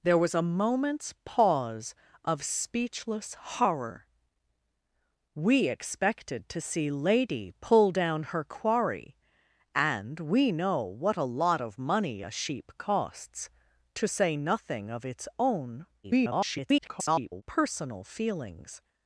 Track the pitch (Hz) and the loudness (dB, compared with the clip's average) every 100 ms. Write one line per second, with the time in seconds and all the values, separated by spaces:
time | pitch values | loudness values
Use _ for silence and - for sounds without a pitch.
0 | 175 175 170 170 170 175 220 254 285 294 | 6 4 4 2 0 2 2 2 0 -2
1 | - - - - 208 147 120 110 110 - | -8 -14 -4 4 6 6 0 -6 -10 -16
2 | _ - - 156 - - - 240 240 - | _ -6 -2 -2 -2 -4 -4 -4 -4 -6
3 | - 214 - - - - 220 156 117 - | -6 -6 -8 -14 -12 2 2 2 -4 -10
4 | _ _ _ _ _ _ _ _ _ _ | _ _ _ _ _ _ _ _ _ _
5 | _ _ _ 151 175 269 160 113 - - | _ _ _ -2 4 4 4 -2 -8 -2
6 | 190 - - 120 - 170 - 170 147 143 | -2 -2 -8 -10 -6 -8 -4 -2 -2 0
7 | 156 226 262 131 95 - - 226 202 180 | 4 4 2 -4 -6 -14 6 6 6 4
8 | 170 156 156 170 147 - 214 233 202 92 | 0 -2 -2 -6 -6 -4 0 2 0 -4
9 | - _ _ _ _ _ _ - 151 113 | -10 _ _ _ _ _ _ 0 2 0
10 | 104 160 151 226 277 156 190 160 98 104 | -6 -8 0 2 4 2 0 0 -2 -2
11 | 180 202 131 123 175 160 117 104 131 202 | -2 0 -2 2 2 2 -2 -6 0 0
12 | 180 104 87 - - 127 - - - 202 | 0 -4 -8 -6 -6 -6 -8 -10 0 0
13 | 104 - - - - _ _ _ _ - | 0 -8 -16 -12 -14 _ _ _ _ -4
14 | 214 - 185 147 147 220 - 120 101 117 | -4 2 0 0 0 -2 -2 -8 -6 -8
15 | 131 123 - - 262 196 123 117 170 _ | -8 -10 -12 -2 0 0 -4 -10 -14 _
16 | 202 247 247 175 202 - 135 190 - - | 0 2 2 0 -2 -4 0 0 0 -6
17 | - 160 117 90 - - 302 - 139 101 | 0 0 0 -12 -4 0 0 -2 -6 -8
18 | 95 - 220 180 110 82 65 - _ _ | -10 -4 -2 -2 -8 -12 -16 -20 _ _